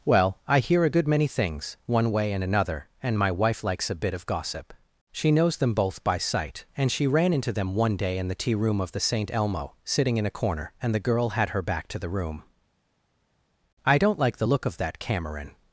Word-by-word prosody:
"Well, 95 +1 +4
I 140 -1 +6
hear 175 +6 +3
a 160 - +5
good 170 0 +2
many 150 0 +4
things, 80 - -3
one 115 -1 +2
way 105 -1 0
and 95 -1 -2
another, 95 +1 -1
and 115 -5 0
my 100 -1 +3
wife 110 +5 0
likes 95 - -1
a - - -2
bit - - -3
of - - -9
gossip. - - -5 0.4
She 155 - +1
knows 160 +2 +4
them 125 -5 +1
both 100 -3 -1
by - - +1
sight, - - -3
and 135 -2 +1
she 145 +4 +1
ran 160 +6 +4
into 130 -6 0
them 95 -3 -3
one 110 -1 +2
day 95 0 -2
in 90 - -3
the 95 - -4
tea 115 - -1
room 105 -1 +1
of 90 -3 -4
the - - -5
Saint 110 -4 0
Elmo, 105 -6 -2
sitting 130 -5 +1
in 105 - 0
a 100 - -4
corner, 80 -3 -3
and 120 -3 -1
the 110 - +1
girl 120 +2 +1
had - - 0
her - - -2
back - - -3
to - - -7
the 85 - -6
room. 80 -5 -5 1.4
I 140 +2 +7
don't 205 +2 +3
like 125 -6 +1
the 110 - 0
look 140 +3 +1
of - - -3
that, - - -4
Cameron." 75 -3 -5
110 Hz, 235 wpm, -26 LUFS, 95-135 Hz, 1.4 s, I